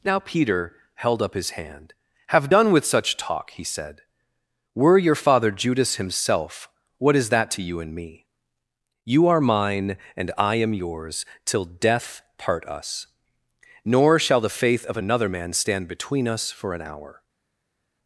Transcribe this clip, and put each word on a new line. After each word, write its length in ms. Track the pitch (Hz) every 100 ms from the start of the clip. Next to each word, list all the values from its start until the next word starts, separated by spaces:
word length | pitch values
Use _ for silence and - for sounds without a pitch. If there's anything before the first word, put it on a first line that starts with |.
Now 160 | 196 190
Peter 560 | - 170 127 90 87 _ _
held 260 | - 123 117
up 120 | 98
his 180 | 98 87
hand. 420 | - 78 71 80 _ _ _ -
"Have 240 | 160 139
done 220 | 190 226
with 140 | 165
such 320 | - 123 - -
talk," 340 | - 78 -
he 120 | -
said. 380 | 82 - 76 73 _ _ _ _ _ _ _
"Were 240 | 110 147 190
your 160 | 175
father 360 | 147 - 127 110
Judas 440 | 98 123 127 123
himself, 720 | - 92 - - 95 76 - - _ _ _
what 180 | 135 143
is 120 | 110
that 200 | 117 110
to 100 | -
you 180 | 87 87
and 140 | 80
me? 320 | 80 82 - _ _ _ _ _ _ _ _
You 220 | - 135 175
are 140 | 165
mine 560 | 131 104 101 98 98 95 -
and 160 | - 90 -
I 200 | 101 113
am 160 | 110
yours 520 | 104 87 80 80 78 - -
till 200 | - 110
death 560 | 87 87 110 120 - - _ -
part 300 | - 85 -
us, 400 | 73 - - - _ _ _ _ _ _ _
nor 340 | 107 123 147 160
shall 220 | - 131
the 160 | 110 -
faith 280 | 123 120
of 120 | - -
another 320 | 98 120 104
man 240 | 90 87
stand 340 | 85 - 98 87
between 400 | 87 - 143 117
us 240 | 113 -
for 240 | - 101
an 60 | 87
hour. 420 | 78 76 73 - _ _ _ _ _ _ _ _